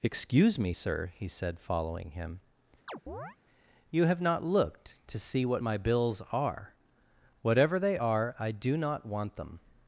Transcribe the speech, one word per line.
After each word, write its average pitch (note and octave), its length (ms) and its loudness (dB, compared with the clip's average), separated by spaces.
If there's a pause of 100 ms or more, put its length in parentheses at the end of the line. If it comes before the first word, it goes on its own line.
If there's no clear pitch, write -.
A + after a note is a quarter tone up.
"Excuse E3 540 4
me, F#2 160 0
sir," E2+ 440 -2
he G2 120 -8
said, F2 320 -4
following E2 520 -4
him, E2+ 280 -8 (1500)
"you E3 140 2
have F3 180 0
not E3+ 200 0
looked E3 540 -2 (120)
to A2 100 -8
see B2+ 260 0
what B2 180 0
my A2+ 160 -2
bills A#2 460 0 (100)
are."" A#2+ 440 -4 (680)
Whatever C#3 380 4
they G3 180 2
are A2+ 440 0
I A2 120 -2
do B2 240 0
not D3+ 300 -2
want G#2 320 -4
them." D#2 240 -12 (260)